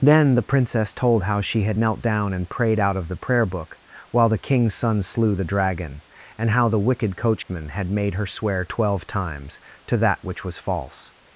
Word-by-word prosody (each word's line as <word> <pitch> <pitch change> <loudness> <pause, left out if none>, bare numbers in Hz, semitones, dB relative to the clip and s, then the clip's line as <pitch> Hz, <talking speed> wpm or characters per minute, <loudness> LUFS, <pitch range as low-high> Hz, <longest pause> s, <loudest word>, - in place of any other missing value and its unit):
Then 150 -1 +7
the 125 - +4
Princess 120 -6 +1
told 120 -5 +2
how 105 +2 0
she 110 +2 0
had 105 +1 -1
knelt 110 -1 +1
down 105 -4 0
and 90 -1 -4
prayed 110 -2 +1
out 100 -1 +2
of 90 -4 -5
the 90 - -6
prayer 120 -3 +1
book 90 -4 -9 0.3
while 115 -1 +5
the 110 -2 +1
King's 120 -1 +2
son 110 -3 +2
slew 110 +2 +2
the 95 0 -2
Dragon, 90 -6 -2 0.4
and 115 0 +1
how 120 +1 +4
the 110 -1 +1
wicked 110 -3 0
coachman 90 -9 -2
had 95 0 -4
made 100 -2 -1
her 100 0 -2
swear 95 -3 -1
twelve 100 0 -2
times 80 -9 -6 0.3
to - - +1
that - - +2
which - - -7
was - - -4
false. - - -6
105 Hz, 205 wpm, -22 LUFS, 95-115 Hz, 0.4 s, Then